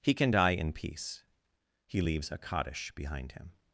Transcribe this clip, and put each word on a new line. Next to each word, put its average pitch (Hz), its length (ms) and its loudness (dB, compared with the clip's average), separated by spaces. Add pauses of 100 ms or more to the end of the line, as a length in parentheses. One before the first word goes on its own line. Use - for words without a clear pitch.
He 143 120 4
can 131 160 4
die 92 240 6
in 80 180 0
peace, - 540 -10 (640)
he 95 160 0
leaves 78 280 0
a 76 80 -8
Kaddish - 580 -6
behind 71 380 -6
him. - 220 -16 (180)